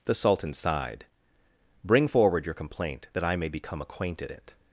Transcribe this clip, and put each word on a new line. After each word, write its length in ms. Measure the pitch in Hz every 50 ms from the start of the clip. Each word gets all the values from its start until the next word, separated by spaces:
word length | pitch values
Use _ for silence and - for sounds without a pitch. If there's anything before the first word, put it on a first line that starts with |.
| _
The 100 | - 113
Sultan 380 | - - 110 98 - - 78 71
sighed: 520 | - - 87 78 73 65 60 55 - - _ _ _ _ _ _ _ _ _ _ _ _ _ _ _ -
"Bring 240 | 92 113 139 151
forward 400 | 143 - 127 107 98 87 82 76
your 100 | 82 80
complaint 540 | - 80 73 - - 90 78 69 65 - _ _
that 100 | 90 87
I 100 | 85 90
may 140 | 90 82 80
become 320 | 76 78 - - 95 76
acquainted 500 | 67 - - - 98 90 85 - 71 -
it." 240 | - - _ - - _ _ _